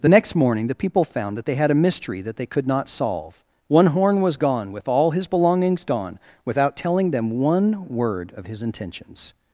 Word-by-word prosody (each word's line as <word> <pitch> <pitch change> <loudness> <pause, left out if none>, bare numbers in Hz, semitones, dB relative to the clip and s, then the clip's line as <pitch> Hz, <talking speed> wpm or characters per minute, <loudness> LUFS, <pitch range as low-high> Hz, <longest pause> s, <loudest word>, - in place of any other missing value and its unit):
The 150 - +4
next 205 +6 +7
morning 120 -8 +1
the 135 - -4
people 185 -2 +1
found 105 -9 -6
that 115 - -9
they 145 -4 -2
had 150 0 +2
a - - +3
mystery 155 - 0
that 110 +3 -9
they 125 - -6
could 135 0 -3
not 135 0 -1
solve: - - -4 0.3
One 165 +5 +6
Horn 195 +4 +3
was 180 -6 +1
gone 130 -8 -1
with 105 +4 -12
all 145 +6 +3
his 185 +1 -2
belongings, 180 0 +2
gone 95 -7 -4 0.3
without 140 0 0
telling 180 0 0
them 115 -3 -1
one 180 - +1
word 110 -8 -4
of 100 -4 -15
his 110 +1 -11
intentions! 110 -6 -9
140 Hz, 210 wpm, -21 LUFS, 115-180 Hz, 0.3 s, next